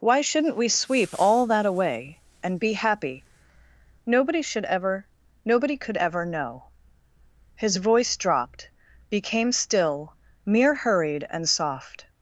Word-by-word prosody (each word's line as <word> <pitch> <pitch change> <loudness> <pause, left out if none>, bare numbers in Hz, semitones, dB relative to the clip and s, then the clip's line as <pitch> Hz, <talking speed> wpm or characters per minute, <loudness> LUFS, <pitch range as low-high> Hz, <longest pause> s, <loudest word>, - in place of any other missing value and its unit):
Why 245 +5 +4
shouldn't 310 -2 0
we 235 +1 +2
sweep 230 -2 +2
all 220 +7 +5
that 215 -3 +2
away 165 - -3 0.2
and 180 +1 -4
be 220 +2 0
happy! 205 -11 -2 0.8
Nobody 265 +8 +2
should 220 -8 -4
ever 190 +1 -2 0.4
nobody 245 +6 +2
could 230 -4 -6
ever 175 0 -1
know." 145 -7 -7 0.9
His 210 -4 0
voice 225 +5 +3
dropped, 470 0 -2 0.4
became 225 +3 0
still 155 - 0 0.3
mere 250 +8 +4
hurried 160 - 0
and 165 -1 -2
soft. 145 -5 -1
210 Hz, 130 wpm, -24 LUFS, 170-240 Hz, 0.9 s, all